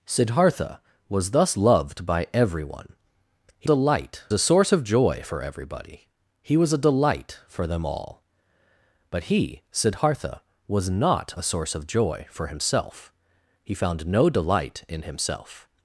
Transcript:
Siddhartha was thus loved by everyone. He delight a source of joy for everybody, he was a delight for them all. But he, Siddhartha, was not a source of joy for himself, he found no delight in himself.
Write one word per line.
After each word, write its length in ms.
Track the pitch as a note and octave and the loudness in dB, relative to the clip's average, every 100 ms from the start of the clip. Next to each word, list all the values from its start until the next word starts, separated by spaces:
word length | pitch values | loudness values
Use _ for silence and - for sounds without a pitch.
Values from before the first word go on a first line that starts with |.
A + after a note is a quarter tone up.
Siddhartha 760 | - - A#2 B2 F3+ - - - _ _ _ | -4 0 0 4 2 2 -8 -8 _ _ _
was 220 | G2 F#2 | -2 2
thus 240 | C3+ F#3 | 2 2
loved 500 | - G#2+ G2 C#2+ - | 4 4 4 2 -8
by 220 | F2 E2+ - | -2 -2 0
everyone. 600 | A#2 A2+ E2 D2 - - _ _ _ _ _ _ _ | 0 0 0 -8 -12 -16 _ _ _ _ _ _ _
He 100 | |
delight 640 | - C#3+ C#3 B2 C2+ - - | 0 2 4 0 -2 -18 -4
a 60 | - | -2
source 340 | - F3 G3 | 4 4 4
of 120 | F#3 | 2
joy 380 | G#2+ A2+ A2+ D2 | 2 4 4 0
for 180 | - D#2 | -6 -6
everybody, 680 | C2+ C#2+ - - - - _ _ _ _ | -6 -10 -12 -12 -14 -20 _ _ _ _
he 140 | - D3+ | 0 2
was 160 | E3 | 4
a 60 | D3+ | 4
delight 640 | D3 C3+ D3 - - - _ | 4 4 2 0 -6 -20 _
for 180 | - E2 | -6 -4
them 180 | E2+ | -2
all. 380 | D#2 C#2+ - - _ _ _ _ _ _ _ _ _ | -4 -6 -10 -18 _ _ _ _ _ _ _ _ _
But 140 | F2 | -8
he, 380 | - G3+ D#2 - _ | 0 0 0 -6 _
Siddhartha, 720 | - A2+ F#2+ D3+ C#3+ C#2+ B1+ _ _ - | 0 0 2 0 0 -6 -12 _ _ -2
was 220 | G2+ F#2 | 0 0
not 460 | F#2+ D#3+ - - | 2 2 0 -2
a 80 | - | -8
source 320 | - F2 D#2 | -4 -4 -4
of 120 | E2 D2+ | -6 -4
joy 400 | A2+ G2 G#1 - | 0 0 -2 -12
for 180 | - D#2 | -10 -8
himself, 640 | D2+ - B2 - - - _ _ _ _ _ | -4 -2 -2 -4 -16 -20 _ _ _ _ _
he 100 | - | -8
found 320 | G2 F#2 E2 E2 | -2 -2 -2 0
no 240 | G#2 E3 | 2 2
delight 540 | B2+ E2 F#2+ C2+ - - | 2 0 0 -2 -12 -12
in 160 | D#2+ | -10
himself. 640 | D#2 D#2 - D#2 - - _ _ | -10 -8 -6 -6 -12 -20 _ _